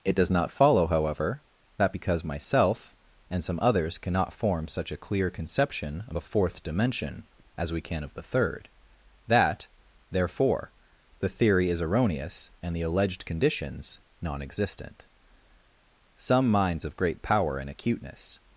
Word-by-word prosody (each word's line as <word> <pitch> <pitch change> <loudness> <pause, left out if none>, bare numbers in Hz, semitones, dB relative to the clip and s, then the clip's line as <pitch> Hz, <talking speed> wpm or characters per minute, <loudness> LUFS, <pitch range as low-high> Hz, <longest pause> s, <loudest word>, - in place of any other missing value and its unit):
It 95 - +1
does 90 -1 +4
not 85 -2 +2
follow, 140 - +6
however, 75 -3 0 0.4
that - - +3
because 85 -1 -2
myself 75 -2 +3 0.3
and 90 -2 -1
some 85 -1 0
others 90 -7 +3
cannot 95 0 -1
form 90 -8 -1
such - - -2
a - - -6
clear 95 -3 -1
conception 80 +1 -1
of - - -5
a - - -1
fourth 100 -6 -1
dimension 115 +9 -2 0.3
as 85 -1 -3
we 80 -1 -3
can 80 -1 -6
of 70 - -13
the - - -11
third, - - -1 0.6
that, - - +4 0.4
therefore, 90 -1 +1 0.5
the - - 0
theory 95 -6 +3
is 85 -1 -1
erroneous 90 - 0
and 85 -1 -4
the 85 - -3
alleged 95 +3 0
conditions 80 -1 -1 0.2
non 70 -5 -5
existent. 70 -1 -5 1.1
Some 125 -1 +4
minds 95 -7 +2
of - - -7
great - - -1
power 70 - +2
and 70 +1 -7
acuteness 115 +11 -5
90 Hz, 150 wpm, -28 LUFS, 80-100 Hz, 1.1 s, follow